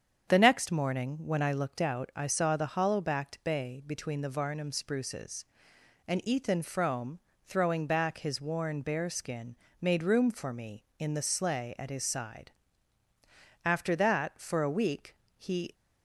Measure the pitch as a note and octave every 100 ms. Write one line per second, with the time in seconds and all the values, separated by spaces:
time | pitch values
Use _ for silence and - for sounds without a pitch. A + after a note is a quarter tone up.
0 | _ _ _ F#3 A#3 C4 - D#3+ C#3 C3
1 | B2+ D#3 D#3 D#3 C#3+ C#3 C#3 - E3 B2
2 | C3 - C#3+ - D#3+ D#3 D3+ - G3 G#3
3 | E3 C#3+ C#3+ - - D3+ B2 B2+ D3 D3+
4 | D#3 D3 C#3+ C3+ C#3+ D3+ D3 - - C#3
5 | B2+ - - - - _ - - - _
6 | - F3+ G#3 B3+ A#3 F3 D#3 - E3+ B2
7 | A#2+ E3+ _ _ - F#3+ F3 E3 D3 D#3+
8 | E3 - D#3 C3 C#3+ E3 D#3+ D3+ C#3 D#3
9 | F3 - - A#2+ A#2+ A#2+ _ _ F3 F3
10 | E3 A#3 B3 - C3+ A#2+ A2+ G#2 _ _
11 | D3+ D3+ - - F#3 C3+ A#2+ - C3 C3+
12 | - C3+ A2 - - _ _ _ _ _
13 | _ _ _ - - _ E3+ E3+ - E3
14 | G#3 F3 D3 - - E3+ D3 E3 G#3 C#3+
15 | - _ _ _ - F3+ F3 _ _ _